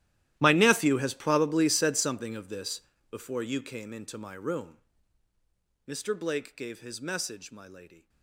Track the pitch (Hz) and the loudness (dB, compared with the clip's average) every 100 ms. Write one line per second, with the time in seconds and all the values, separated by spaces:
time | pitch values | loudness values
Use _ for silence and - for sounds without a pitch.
0 | _ _ _ _ 151 156 226 - 151 131 | _ _ _ _ 6 8 8 8 4 2
1 | 131 - 156 151 151 160 160 - 156 139 | 0 -2 2 2 4 4 4 4 2 2
2 | 147 123 117 110 95 101 92 - _ _ | -2 -2 -6 -10 -10 -10 -8 -10 _ _
3 | _ 113 - 127 117 135 - 123 107 113 | _ -14 -6 -6 -2 -4 -4 -12 -10 -12
4 | 107 110 104 95 113 165 87 78 _ _ | -12 -12 -12 -8 -4 -4 -6 -18 _ _
5 | _ _ _ _ _ _ _ _ - 143 | _ _ _ _ _ _ _ _ -12 -8
6 | 202 202 165 147 - - 120 110 120 110 | -4 -2 -2 -2 -4 -10 -10 -10 -12 -10
7 | 147 180 - 104 - 104 95 92 87 82 | -6 -4 -6 -8 -16 -18 -18 -20 -20 -20
8 | _ _ | _ _